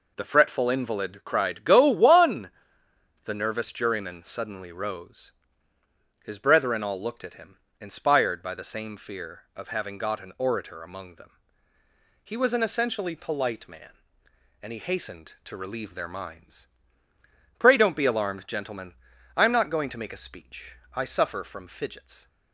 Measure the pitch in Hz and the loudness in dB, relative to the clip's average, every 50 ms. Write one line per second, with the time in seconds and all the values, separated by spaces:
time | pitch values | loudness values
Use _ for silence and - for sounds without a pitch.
0 | _ _ _ - 101 - - 147 143 - - - 123 123 127 135 123 110 113 98 | _ _ _ -10 -10 4 6 6 6 6 4 0 0 0 0 0 -2 -4 -2 -4
1 | 98 92 87 95 _ - - 107 98 92 87 90 - 147 185 240 285 294 226 160 | -4 -6 -6 -14 _ -2 0 0 0 0 -2 -4 4 8 8 8 10 8 6 6
2 | 202 262 330 359 349 302 196 123 98 - _ _ _ _ _ _ _ _ _ _ | 8 10 10 10 8 6 2 -4 -8 -12 _ _ _ _ _ _ _ _ _ _
3 | _ _ _ _ _ - 104 104 107 110 107 117 113 - - - 120 117 113 107 | _ _ _ _ _ -8 -4 -2 -2 -2 -2 -2 -6 -6 -4 -2 0 0 0 -2
4 | 98 90 87 85 87 - - - 113 107 101 95 92 87 85 90 98 104 95 85 | -4 -8 -12 -12 -12 -8 -6 -6 -6 -6 -8 -12 -12 -12 -8 -6 -6 -6 -6 -8
5 | 87 - - - - - _ _ _ _ _ _ _ _ _ _ _ _ _ _ | -12 -16 -20 -20 -20 -20 _ _ _ _ _ _ _ _ _ _ _ _ _ _
6 | _ _ _ _ _ - 104 98 - 139 156 160 139 123 117 110 107 101 98 92 | _ _ _ _ _ -12 -12 -2 4 4 6 6 4 0 -2 -2 -2 -2 -4 -2
7 | 101 117 - _ - 87 - - 80 85 98 _ _ _ _ _ 107 101 - - | -4 -8 -8 _ -14 -14 -14 -16 -20 -20 -20 _ _ _ _ _ -16 -14 -14 -2
8 | _ 143 143 139 113 98 90 85 90 92 92 87 85 - - 110 110 110 107 101 | _ 4 4 4 4 2 -2 -6 -8 -10 -8 -8 -10 -10 -10 -8 -8 -8 -12 -12
9 | - - 101 92 87 80 87 - _ _ _ 98 98 - - 110 104 101 101 98 | -12 -12 -10 -10 -10 -12 -14 -18 _ _ _ -14 -12 -6 -6 -6 -6 -6 -8 -6
10 | 110 107 107 101 98 92 90 - 131 131 120 101 87 - 87 82 82 87 90 95 | -4 -4 -4 -6 -8 -18 -8 -2 -2 0 0 -2 -4 -8 -14 -14 -14 -12 -12 -14
11 | 95 90 85 - - - _ _ _ _ _ _ _ _ _ _ _ _ _ _ | -14 -14 -18 -20 -20 -20 _ _ _ _ _ _ _ _ _ _ _ _ _ _
12 | _ _ _ _ _ - 208 240 262 233 226 240 226 - - - 233 240 - - | _ _ _ _ _ -10 -2 0 0 0 2 0 0 0 0 -2 -2 -2 -2 -4
13 | 190 180 165 - - - 156 143 131 123 117 - - - 85 78 - - - _ | -4 -6 -6 -6 -6 -4 -2 0 0 -2 -2 -4 -12 -20 -18 -18 -20 -20 -20 _
14 | _ _ _ _ _ _ _ _ _ _ _ _ - 107 117 107 - - 185 180 | _ _ _ _ _ _ _ _ _ _ _ _ -12 -12 -12 -10 -4 -4 -4 -4
15 | - - 92 82 80 - - _ _ - 107 95 95 95 110 117 110 95 87 92 | -4 -8 -12 -14 -16 -20 -20 _ _ -14 -10 -8 -8 -8 -6 -8 -10 -10 -8 -10
16 | 87 85 90 98 92 82 80 80 - _ - - - _ _ _ _ _ _ _ | -8 -8 -6 -8 -8 -10 -12 -16 -20 _ -20 -20 -20 _ _ _ _ _ _ _
17 | _ _ _ _ _ _ _ _ _ _ _ _ - 240 269 233 220 190 160 - | _ _ _ _ _ _ _ _ _ _ _ _ 8 8 8 8 6 4 4 2
18 | 143 131 110 110 104 98 98 98 - - 117 104 101 - 104 98 92 90 - _ | 2 2 2 2 0 0 -2 -6 -8 -6 -6 -6 -6 -6 -10 -10 -10 -12 -16 _
19 | _ - - - - - - - 196 233 240 240 202 156 165 156 147 127 - 117 | _ -20 -20 -20 -20 -6 2 2 4 4 4 2 0 0 -2 -2 -2 -4 -6 -8
20 | 110 98 - - - - - 90 - _ - - - - - - - - - 127 | -8 -8 -8 -12 -12 -12 -14 -16 -18 _ -18 -18 -18 -18 -20 -20 -20 -10 -6 -6
21 | 131 131 - - 160 - - 101 87 - - 101 92 87 - - 147 123 - - | -6 -2 2 2 2 2 0 -8 -8 -8 -12 -14 -14 -14 -8 -8 -8 -8 -8 -14
22 | _ - - - - _ _ _ _ _ | _ -20 -20 -20 -20 _ _ _ _ _